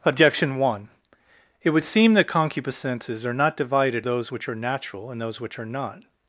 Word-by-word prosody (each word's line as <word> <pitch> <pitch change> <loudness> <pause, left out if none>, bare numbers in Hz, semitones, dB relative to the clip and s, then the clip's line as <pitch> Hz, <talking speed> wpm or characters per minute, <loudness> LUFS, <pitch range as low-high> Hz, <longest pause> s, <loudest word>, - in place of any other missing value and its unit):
Objection 150 -2 +4
one: 120 -6 -1 0.7
It - - +2
would 160 -1 +2
seem 220 +5 +6
that 190 -3 +6
concupiscences 135 -7 -2
are 120 -1 -3
not 150 +4 +2
divided 135 -3 0
those 120 0 -4
which 120 - -7
are - - -5
natural 125 -1 -6
and 115 -2 -9
those 115 0 -6
which 115 +1 -10
are 115 - -8
not. 135 +4 -8
130 Hz, 180 wpm, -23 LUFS, 115-145 Hz, 0.7 s, seem